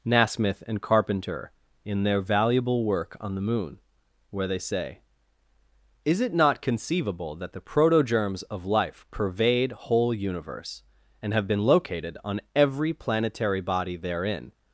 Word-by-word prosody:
Nasmyth 115 -4 +3
and 110 -3 -4
Carpenter, 105 -3 0 0.3
in 100 -1 -2
their 100 -1 +2
valuable 120 +5 +2
work 95 -5 -2
on 100 -3 -6
the 95 - -4
Moon, 105 -6 -2 0.5
where 95 -1 -3
they 95 -1 -2
say, - - -5 1.0
''Is 160 +6 +3
it 250 -1 0
not 155 -4 +5
conceivable 110 - -2
that 90 0 -10
the 95 - -11
protogerms 120 - +3
of 100 -4 -9
life 110 +3 0
pervade 115 +6 +1
whole 120 0 +1
universe, 90 -8 -7 0.4
and 105 0 -3
have 110 -2 +2
been 105 +1 0
located 85 - +2
on 100 0 -4 0.2
every 145 +3 +3
planetary 110 -5 -1
body 90 -1 -2
therein 90 +3 -4
105 Hz, 140 wpm, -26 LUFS, 95-120 Hz, 1.0 s, not